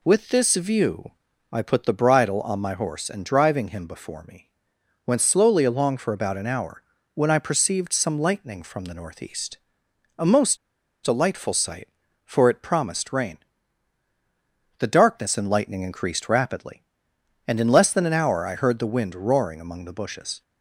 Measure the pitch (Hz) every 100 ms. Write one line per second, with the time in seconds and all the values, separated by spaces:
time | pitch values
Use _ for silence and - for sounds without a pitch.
0 | 165 214 - 247 247 185 180 220 147 82
1 | - _ _ _ _ 117 107 127 - 95
2 | 120 131 107 98 - 101 101 92 95 76
3 | - 101 87 135 156 143 101 104 85 87
4 | - 78 82 90 _ _ _ _ _ _
5 | - 120 - 180 220 196 131 123 143 135
6 | - 104 101 98 107 127 90 - _ _
7 | _ - 151 156 - - - 190 175 -
8 | 165 151 160 202 127 95 - 104 90 85
9 | 82 - - - - - _ _ _ _
10 | _ - 165 262 254 - _ _ _ _
11 | - 120 180 - - 92 - 85 - _
12 | _ _ _ - 123 113 - 165 113 -
13 | - 135 110 80 _ _ _ _ _ _
14 | _ _ _ _ _ _ _ _ 117 160
15 | 117 - 104 - 101 104 104 95 92 -
16 | 92 87 - 117 127 - - - _ _
17 | _ _ _ _ - 113 117 139 196 -
18 | 175 160 151 87 90 90 127 117 113 123
19 | 101 90 101 135 95 80 85 87 87 87
20 | 98 - - - _ _